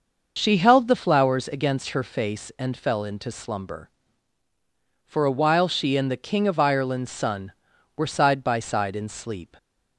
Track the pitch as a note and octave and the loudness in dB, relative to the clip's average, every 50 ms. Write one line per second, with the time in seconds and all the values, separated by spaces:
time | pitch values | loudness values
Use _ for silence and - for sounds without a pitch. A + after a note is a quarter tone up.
0 | _ _ _ _ _ _ _ - - A3 G#3+ F3 E3 A#3 B3+ C4+ A#3+ A3+ B3 - | _ _ _ _ _ _ _ -4 2 2 2 6 8 8 8 8 6 4 0 0
1 | - F#3+ D#3 C#3 C3+ C3 C3 C3 - - - C3+ D3+ C#3+ C3+ C3 - - - C#3 | 2 2 4 4 4 4 2 0 -2 -6 -6 -2 0 0 0 -2 -4 -4 -4 -4
2 | B2 - - C3 A2+ G#2 G#2+ G#2+ - - - - C3 B2+ B2 - - C#3 A#2 G#2+ | -6 -4 -4 -4 -4 -4 -4 -6 -10 -16 -10 -8 -6 -6 -6 -4 -2 -2 -2 -2
3 | G#2 G#2 G2+ G2+ - B2 - - - - A2 G2 F#2+ F2+ E2 D#2+ D#2 _ _ _ | -2 -6 -8 -8 -10 -10 -12 -10 -8 -8 -8 -8 -6 -10 -12 -14 -14 _ _ _
4 | _ _ _ _ _ _ _ _ _ _ _ _ _ _ _ _ _ _ _ _ | _ _ _ _ _ _ _ _ _ _ _ _ _ _ _ _ _ _ _ _
5 | _ _ - D#3 D3 C#3 C3 B2 D3+ D3+ D#3+ F3 F3+ E3+ - - - C#3 C3+ C#3 | _ _ -2 0 0 0 2 2 2 4 4 4 2 0 -2 -4 -2 0 0 0
6 | C3+ C3+ B2+ - - - G#3+ G3+ G#3 G3+ F3 D3+ D3 C#3+ C#3 C3+ C3 C3 C3 B2+ | 0 -2 -4 -6 -6 -4 -2 0 0 0 2 2 2 2 2 0 0 -2 -4 -6
7 | B2+ A#2+ - - - A#2 G#2 G2 G2 G2 _ _ _ _ _ _ _ _ _ - | -6 -10 -6 -4 -4 -4 -4 -6 -10 -14 _ _ _ _ _ _ _ _ _ -6
8 | D#3 - - - D3 C#3 C#3+ C3+ B2+ B2+ A#2+ A#2 - - - G#2+ G2+ G2 F#2+ G#2 | -6 -4 0 2 2 2 2 2 0 -2 -2 -2 -4 -2 -2 -2 -2 -2 -4 -6
9 | G#2+ G#2 - - - A#2 G#2+ F#2 E2 _ - _ _ _ _ _ _ _ _ | -8 -8 -10 -12 -10 -10 -10 -10 -10 _ -20 _ _ _ _ _ _ _ _